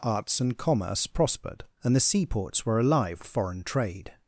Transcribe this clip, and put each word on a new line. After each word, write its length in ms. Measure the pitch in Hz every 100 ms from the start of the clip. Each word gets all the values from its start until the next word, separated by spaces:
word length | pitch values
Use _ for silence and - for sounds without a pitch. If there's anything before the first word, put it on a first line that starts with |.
Arts 380 | 123 107 - -
and 160 | 127 123
commerce 480 | - 127 92 95
prospered, 580 | - - 160 - - - - _
and 120 | 123
the 40 | 127
seaports 640 | - 208 170 110 95 -
were 140 | 117 110
alive 440 | 127 156 92 85
foreign 380 | - - 92 92
trade. 500 | 87 139 110 95 - -